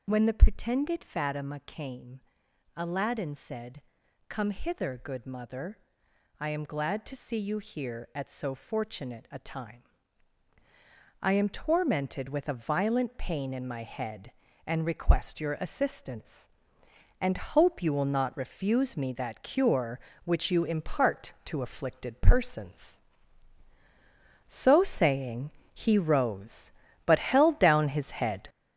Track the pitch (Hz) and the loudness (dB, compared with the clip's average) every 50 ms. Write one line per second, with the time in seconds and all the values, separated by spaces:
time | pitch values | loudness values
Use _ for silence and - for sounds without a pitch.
0 | _ - 208 214 220 226 220 220 - - - - - 233 247 269 285 320 339 330 | _ 0 2 2 2 2 10 10 10 10 10 4 -4 -2 -2 -2 -2 -2 -4 -6
1 | - - - 175 147 143 135 143 139 139 143 143 _ - - - 147 135 123 127 | -8 -8 -4 -4 -2 -2 -4 -6 -8 -8 -10 -12 _ -14 -10 -10 -8 -8 -10 -12
2 | 127 123 123 131 - _ _ _ _ _ _ _ _ _ _ 175 170 170 175 190 | -14 -16 -18 -18 -20 _ _ _ _ _ _ _ _ _ _ -8 -6 -4 -2 -2
3 | 202 226 247 226 185 147 147 - - - 139 120 120 123 123 147 _ _ _ _ | -2 -2 -2 -4 -4 -6 -6 -10 -10 -10 -10 -10 -10 -12 -16 -18 _ _ _ _
4 | _ _ _ _ _ _ - - 208 208 196 - - 330 349 - 185 143 127 123 | _ _ _ _ _ _ -6 -4 -4 -4 -2 -2 -2 -4 -2 -2 -4 -6 -6 -8
5 | - - 135 123 - 135 127 127 120 - 127 127 147 190 220 _ _ _ _ _ | -8 -8 -8 -8 -8 -10 -10 -10 -10 -10 -8 -8 -8 -8 -10 _ _ _ _ _
6 | _ _ _ _ _ _ _ _ 151 151 151 151 151 - 151 147 151 156 196 220 | _ _ _ _ _ _ _ _ -6 -4 -4 -6 -6 -6 -4 -4 -2 -2 -2 -4
7 | - - 262 - - - 233 220 202 196 214 214 202 - - 151 139 123 117 117 | -6 -8 -6 -6 -4 -4 -4 -4 -2 -4 -6 -6 -6 -8 -8 -6 -6 -6 -6 -8
8 | 120 _ _ 147 139 - - - - 139 135 - - - 226 220 214 214 - - | -12 _ _ -8 -8 -8 -8 -6 -6 -6 -6 -8 -8 -4 -4 -4 -4 -4 -6 -8
9 | 143 127 120 113 - - 156 - _ - - 135 123 107 113 120 _ _ _ _ | -8 -8 -8 -12 -14 -14 -14 -12 _ -10 -10 -10 -10 -12 -16 -20 _ _ _ _
10 | _ _ _ _ _ _ _ _ _ _ _ _ _ _ _ _ _ _ - - | _ _ _ _ _ _ _ _ _ _ _ _ _ _ _ _ _ _ -20 -20
11 | - _ _ _ - 190 196 202 202 202 - - - - 320 359 370 302 185 143 | -20 _ _ _ 0 2 2 2 2 0 -2 -4 0 0 2 2 2 2 0 0
12 | 139 135 - - 127 117 139 143 - - 135 117 - - 151 160 196 220 233 247 | -2 -4 -6 -6 -6 -4 -6 -6 -4 -4 -8 -6 -4 -2 -2 0 0 0 0 0
13 | 254 233 - - - - 170 143 135 135 131 127 127 127 120 117 113 113 - - | -2 -2 -4 -4 -2 -2 -2 -2 -4 -4 -6 -6 -6 -8 -8 -8 -10 -12 -8 -8
14 | - 110 107 98 98 - _ _ _ _ _ _ _ - 160 165 160 165 165 - | -8 -8 -8 -12 -16 -20 _ _ _ _ _ _ _ -4 -4 -2 -2 -4 -4 -2
15 | - - 131 127 - - - - 156 147 147 - 180 - - - 277 269 - - | 4 4 4 4 4 -6 -10 -6 -6 -6 -4 -4 -6 -6 -2 -2 -2 -2 -2 -8
16 | - - 123 110 - - - - - _ _ _ _ _ _ _ _ _ _ - | -8 -10 -12 -10 -12 -12 -12 -12 -12 _ _ _ _ _ _ _ _ _ _ -20
17 | _ _ _ _ 190 185 185 180 - - - 294 339 370 - - 185 160 139 143 | _ _ _ _ -2 -2 -2 -2 -6 2 4 6 6 6 2 0 -2 0 0 2
18 | 139 139 139 139 135 123 - - 127 - - - 190 202 226 247 269 247 - - | 0 0 2 0 0 0 -2 -6 -8 -8 -8 -4 -2 0 2 2 0 -2 -2 -4
19 | 135 131 123 - 127 117 113 - - - - 269 269 233 151 131 120 117 123 - | -4 -4 -4 -4 -6 -6 -8 -12 -14 -6 -2 2 2 4 4 2 0 -4 -8 -12
20 | - - - - - 170 170 165 - - 180 170 156 139 165 160 156 - - - | -14 -20 -20 -14 -2 -2 -2 -2 0 0 0 0 0 0 -2 -4 -2 -4 0 2
21 | 269 190 - - - - - _ _ - - 143 123 - - - 143 127 - - | 2 2 2 -2 -12 -16 -16 _ _ -8 -6 -4 -4 -6 -6 -8 -8 -8 -8 -8
22 | - 123 113 _ - - 233 254 240 - - 113 101 90 - - - - - - | -10 -10 -6 _ 8 8 8 8 4 -2 -8 -10 -10 -12 -14 -12 -12 -12 -12 -14
23 | _ _ _ _ _ _ _ - - - - - - - - _ _ _ _ _ | _ _ _ _ _ _ _ -20 -20 -20 -20 -20 -20 -20 -20 _ _ _ _ _
24 | _ _ _ _ _ - _ _ _ _ - - - 254 277 339 392 - - - | _ _ _ _ _ -20 _ _ _ _ -6 2 6 8 8 8 6 4 2 4
25 | 190 147 135 139 135 123 113 120 135 151 - - _ _ _ - - 226 214 208 | 4 2 2 0 -4 -6 -6 -6 -8 -8 -12 -18 _ _ _ -4 2 2 2 4
26 | 170 156 151 139 127 117 101 98 98 110 - - - - - - - _ _ _ | 4 4 2 2 2 0 -2 -6 -10 -10 -8 -8 -8 -10 -14 -20 -20 _ _ _
27 | _ - 165 - - - - 269 302 330 302 - 196 165 151 151 151 143 135 151 | _ 4 4 4 4 2 4 6 6 6 6 6 4 6 6 4 2 0 -2 -2
28 | 135 - - - 131 113 101 98 - - _ _ _ _ _ | -4 -4 -4 -4 -4 -4 -4 -6 -12 -18 _ _ _ _ _